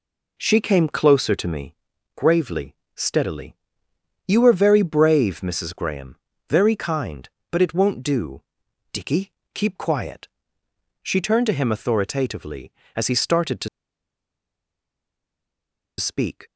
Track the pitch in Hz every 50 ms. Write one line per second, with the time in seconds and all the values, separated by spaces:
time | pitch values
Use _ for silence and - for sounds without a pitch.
0 | _ _ _ _ _ _ _ _ - - 208 220 220 - 202 180 165 147 - -
1 | - 151 143 135 - - 101 - - 87 80 73 69 69 _ _ _ _ _ _
2 | _ _ _ - 131 156 170 170 143 - 85 78 69 69 _ _ _ _ _ -
3 | - - - 156 131 98 80 73 67 - _ _ _ _ _ _ _ _ _ _
4 | _ _ _ _ _ - 190 226 240 247 214 165 196 208 208 208 196 156 - 151
5 | 156 160 160 151 123 98 85 - 95 90 87 - 87 80 - - 87 80 73 69
6 | 67 65 65 _ _ _ _ _ _ _ 135 175 202 220 226 - - - 160 151
7 | 131 87 73 65 - - _ _ _ _ - 170 180 160 - 175 196 208 - -
8 | 127 147 143 120 85 69 67 71 _ _ _ _ _ _ _ _ _ _ - -
9 | 98 - 131 185 196 _ _ _ _ _ _ - 202 214 - - - - 151 127
10 | 92 73 - - - _ _ _ _ _ _ _ _ _ _ _ _ _ _ _
11 | _ - - 185 175 - 214 233 247 226 170 131 143 117 110 - - 123 117 104
12 | 98 - - 135 135 120 - 90 - 78 73 67 64 - _ _ _ _ _ 113
13 | 113 - 127 - - - 170 170 165 - 127 - - - _ _ _ _ _ _
14 | _ _ _ _ _ _ _ _ _ _ _ _ _ _ _ _ _ _ _ _
15 | _ _ _ _ _ _ _ _ _ _ _ _ _ _ _ _ _ _ _ -
16 | - - _ - 120 85 - _ - _ _